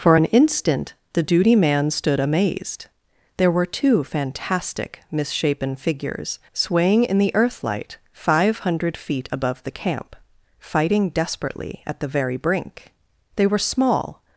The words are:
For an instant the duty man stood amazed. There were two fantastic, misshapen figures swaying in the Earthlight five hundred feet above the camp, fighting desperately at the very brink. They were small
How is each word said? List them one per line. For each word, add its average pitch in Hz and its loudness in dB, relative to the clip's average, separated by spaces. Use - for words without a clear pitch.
For 165 6
an 160 6
instant - 2
the 165 0
duty 196 4
man 147 2
stood 143 -2
amazed. 156 -2
There 180 4
were 175 0
two 214 2
fantastic, - -6
misshapen 143 -2
figures - -6
swaying 190 2
in 196 0
the 202 0
Earthlight 196 -2
five 180 2
hundred 170 -2
feet 135 -6
above 131 -4
the 135 -8
camp, - -6
fighting 180 0
desperately - -6
at - -8
the 147 -4
very 135 -2
brink. - -4
They 202 4
were 202 0
small - -2